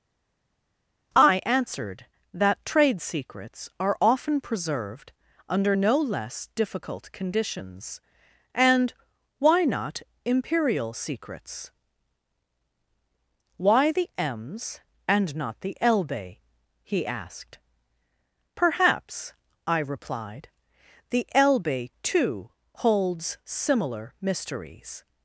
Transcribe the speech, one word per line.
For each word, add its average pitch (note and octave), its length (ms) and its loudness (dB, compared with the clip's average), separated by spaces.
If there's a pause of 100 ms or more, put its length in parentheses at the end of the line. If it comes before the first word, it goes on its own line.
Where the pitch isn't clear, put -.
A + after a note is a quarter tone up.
(1160)
I B3 300 6
answered D3+ 640 -4 (260)
that G3+ 320 0
trade C#4+ 360 2
secrets - 680 -10 (100)
are G3 220 0
often C4 400 2
preserved D3 720 -6 (340)
under G3 300 2
no G3+ 240 4
less D#3 560 -4
difficult E3+ 560 -6
conditions, A2 920 -8 (540)
and B3+ 380 4 (460)
why E4 260 4
not C#3 380 -2 (220)
imperial B3 680 0
secrets? - 800 -10 (1800)
"Why A#3 340 6
the E4+ 260 0
Ems C#3 600 -4 (300)
and F#3+ 260 2
not C3 280 -6
the G3+ 180 -6
Elbe?" C#3+ 560 0 (480)
he F#3+ 200 -2
asked. - 540 -10 (960)
"Perhaps," - 760 0 (340)
I E3 140 0
replied, C3 680 -8 (640)
"the B3 240 0
Elbe, G3 540 4 (160)
too, C3+ 460 0 (260)
holds F#3+ 680 0
similar B2+ 760 -2
mysteries." - 800 -6 (220)